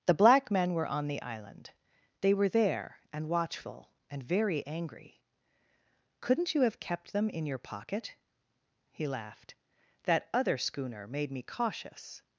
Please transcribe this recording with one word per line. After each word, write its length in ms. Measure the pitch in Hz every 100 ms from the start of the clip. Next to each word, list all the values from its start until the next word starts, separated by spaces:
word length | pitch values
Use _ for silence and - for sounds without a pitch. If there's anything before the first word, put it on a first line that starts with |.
| -
"The 60 |
black 340 | 160 214 269 269
men 240 | 196 180
were 140 | 170 156
on 200 | 147 147
the 140 | 143
island. 500 | 127 110 104 - - _ _ _ _ _
They 120 | 196
were 160 | 196 196
there, 500 | 226 208 113 - - _
and 160 | 151 156
watchful, 640 | 170 165 - - 117 - _ _
and 140 | 139
very 420 | 123 185 214 156
angry." 560 | - 160 170 - - _ _ _ _ _ _ _ _ _ _ _
"Couldn't 340 | - 262 349
you 60 | 302
have 180 | 247 -
kept 340 | - 175 -
them 160 | 202 214
in 160 | 160
your 140 | 151 131
pocket?" 560 | - 104 - 208 - - _ _ _ _ _ _ _
He 180 | - 147
laughed. 460 | 127 107 - - - _ _ _ _
"That 240 | - 165 -
other 240 | 240 226 135
schooner 480 | - - 131 110
made 260 | 101 143 143
me 120 | 131
cautious. 800 | - - 233 - - - - - _